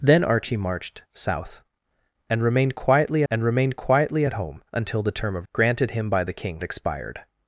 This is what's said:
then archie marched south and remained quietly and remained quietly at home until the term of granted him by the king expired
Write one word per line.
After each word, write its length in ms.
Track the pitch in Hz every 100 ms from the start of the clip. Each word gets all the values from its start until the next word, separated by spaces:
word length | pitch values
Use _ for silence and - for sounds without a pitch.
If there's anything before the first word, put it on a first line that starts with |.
then 220 | 139 165
archie 340 | 175 117 - 113
marched 460 | 95 90 - - _
south 480 | - - 78 - - _ _ _ _ _ _ _
and 120 | 113
remained 340 | 117 127 135
quietly 480 | - - 139 151 156 143
and 120 | 113
remained 340 | 117 120 135 127
quietly 480 | - 131 151 156
at 100 | 143
home 280 | 107 82 71 _
until 300 | - 110 110
the 80 | 104
term 240 | - 107
of 140 | 92 87
granted 380 | - 113 120 120
him 180 | 117 110
by 140 | 95
the 100 | 90
king 280 | - 98 80
expired 600 | 87 - - 71 57 - - _